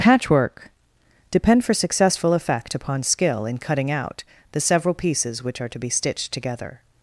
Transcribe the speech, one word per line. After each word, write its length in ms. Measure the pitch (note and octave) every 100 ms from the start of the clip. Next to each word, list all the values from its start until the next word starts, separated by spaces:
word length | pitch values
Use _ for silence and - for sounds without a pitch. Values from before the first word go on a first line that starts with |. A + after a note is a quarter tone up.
Patchwork 680 | A3 B3+ - D3+ A#2+ - - _ _ _ _ _ _
depend 360 | F3+ - A#3+
for 80 | A#3+
successful 600 | G#3+ F3 - F#3+ - E3+
effect 400 | E3+ - A#2+ -
upon 300 | - - C3+
skill 420 | B2+ - F3 A2
in 120 | G#2+ B2
cutting 340 | - C#3+ C3+
out 320 | D3 - - - _ _
the 80 | D3+
several 340 | - E3+ F3
pieces 480 | E3+ F3+ C#3 A#2+ A2+
which 160 | B2 -
are 80 | A#2+
to 100 | A#2+
be 120 | A#2+
stitched 420 | - D3 - -
together. 480 | - B2+ A#2+ - - _ _